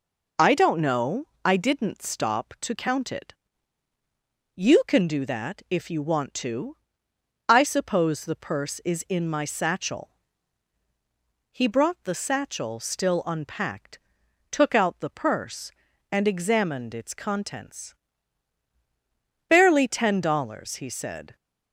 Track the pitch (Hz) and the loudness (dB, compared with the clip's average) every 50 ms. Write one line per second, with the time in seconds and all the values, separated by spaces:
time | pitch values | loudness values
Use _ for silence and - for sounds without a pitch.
0 | _ _ _ _ _ _ _ - 160 190 285 294 392 330 196 165 156 139 123 123 | _ _ _ _ _ _ _ 4 4 4 6 6 4 4 4 2 2 2 2 2
1 | 117 131 180 262 320 _ _ _ _ 185 190 185 175 254 294 - 233 175 - _ | 0 0 -2 -4 -8 _ _ _ _ 2 2 2 2 0 0 0 -2 -6 -6 _
2 | - - - - - 110 107 113 - _ - _ - - 233 - - 247 254 269 | -10 -10 -6 -4 -2 0 0 -2 -4 _ -14 _ -8 -8 -8 -4 -4 -2 -2 -2
3 | - - 117 - - - _ _ _ _ _ _ _ _ _ _ _ _ _ _ | -4 -6 -8 -10 -10 -14 _ _ _ _ _ _ _ _ _ _ _ _ _ _
4 | _ _ _ _ _ _ _ _ _ _ _ - 185 226 320 494 508 - - 247 | _ _ _ _ _ _ _ _ _ _ _ 0 6 6 6 6 6 4 2 4
5 | 180 160 151 143 135 - 127 110 110 143 - - - _ 185 170 - - 175 156 | 4 2 0 -2 -2 -2 -4 -4 -4 -6 -8 -10 -6 _ -4 -4 -2 -4 -6 -4
6 | 143 156 165 151 139 - _ - - 123 117 120 180 269 311 _ _ _ _ _ | 0 0 0 0 0 -4 _ -6 -6 -4 -4 -4 -6 -8 -12 _ _ _ _ _
7 | _ _ _ _ _ _ _ _ _ - 226 247 285 - - 285 - - 214 180 | _ _ _ _ _ _ _ _ _ 4 6 6 6 4 0 -4 -2 0 0 2
8 | 165 160 151 - - - 156 _ - - 160 143 143 143 - - - 175 175 165 | 2 2 0 -4 -6 -8 -8 _ -6 -4 -4 -4 -4 -6 -10 -6 -4 -4 -4 -4
9 | - _ 190 175 170 165 156 151 147 147 - - 180 160 175 190 - - - - | -4 _ -4 -2 -2 -2 -4 -4 -4 -6 -6 -2 -2 -2 -2 -2 -6 -8 -8 -8
10 | - _ _ _ _ _ _ _ _ _ _ _ _ _ _ _ _ _ _ _ | -10 _ _ _ _ _ _ _ _ _ _ _ _ _ _ _ _ _ _ _
11 | _ _ _ _ _ _ _ _ _ _ _ - 254 240 202 262 294 339 359 _ | _ _ _ _ _ _ _ _ _ _ _ -2 -2 0 2 2 2 2 0 _
12 | _ - 170 - - - 269 277 285 _ - - 143 113 113 113 - - - - | _ -8 -6 -6 -2 -2 -2 -2 -2 _ -6 -8 -6 -6 -8 -8 -8 -10 -6 -2
13 | 190 185 180 170 - 170 165 160 147 - - - 202 151 101 - _ _ - - | 0 0 0 0 -2 -4 -6 -6 -8 -10 -8 -6 -6 -6 -6 -10 _ _ -20 -20
14 | _ _ _ _ _ _ _ _ _ _ - - 294 - - 226 190 170 - _ | _ _ _ _ _ _ _ _ _ _ 2 2 2 4 4 2 2 2 0 _
15 | - 147 _ - - 311 233 147 92 - - - - - _ _ _ _ _ _ | -10 -10 _ -2 -2 0 0 0 -4 -8 -12 -14 -14 -16 _ _ _ _ _ _
16 | _ _ - 202 202 208 196 175 170 196 226 220 202 170 143 127 120 113 113 117 | _ _ -2 0 0 0 0 0 0 0 2 2 2 0 -4 -6 -8 -8 -10 -10
17 | - - - - - 214 202 202 202 - - 110 104 - - - - - _ _ | -10 -12 -14 -8 -6 -4 -4 -4 -6 -8 -10 -12 -14 -16 -16 -18 -18 -18 _ _
18 | _ _ _ _ _ _ _ _ _ _ _ _ _ _ _ _ _ _ _ _ | _ _ _ _ _ _ _ _ _ _ _ _ _ _ _ _ _ _ _ _
19 | _ _ _ _ _ _ _ _ _ _ 330 349 381 370 311 285 269 233 - - | _ _ _ _ _ _ _ _ _ _ 8 8 8 8 6 6 4 2 0 0
20 | 233 214 202 190 165 165 151 151 131 110 107 - 90 - - - - - - - | 0 2 2 2 2 2 2 2 0 -4 -10 -14 -12 -12 -12 -10 -10 -10 -10 -8
21 | - 117 85 78 73 - - _ _ _ _ _ _ _ | -8 -8 -8 -10 -12 -16 -20 _ _ _ _ _ _ _